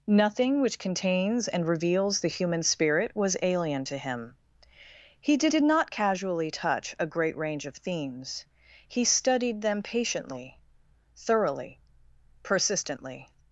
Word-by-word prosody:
Nothing 215 Hz, +7 st, +4 dB
which 240 Hz, -4 st, 0 dB
contains 190 Hz, +4 st, 0 dB
and 170 Hz, -1 st, -2 dB
reveals 175 Hz, +4 st, +1 dB
the 170 Hz, -, +1 dB
human 170 Hz, 0 st, -2 dB
spirit 160 Hz, +6 st, +2 dB
was 195 Hz, -3 st, +1 dB
alien 170 Hz, -7 st, 0 dB
to 140 Hz, +1 st, -6 dB
him. 125 Hz, -2 st, -8 dB, 0.8 s
He 295 Hz, 0 st, +3 dB
did 310 Hz, +2 st, +3 dB
did 310 Hz, -1 st, +4 dB
not 310 Hz, +2 st, +4 dB
casually 190 Hz, -6 st, -1 dB
touch 145 Hz, -, -3 dB
a 170 Hz, -, -1 dB
great 160 Hz, 0 st, -2 dB
range 150 Hz, -2 st, -5 dB
of 140 Hz, -, -11 dB
themes; 135 Hz, -7 st, -7 dB, 0.4 s
he 245 Hz, -, -1 dB
studied 245 Hz, -2 st, +3 dB
them 210 Hz, -1 st, -1 dB
patiently, 135 Hz, -, -4 dB, 0.5 s
thoroughly, 215 Hz, -11 st, -1 dB, 0.6 s
persistently. -, -, -1 dB
185 Hz, 130 wpm, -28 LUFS, 155-220 Hz, 0.8 s, Nothing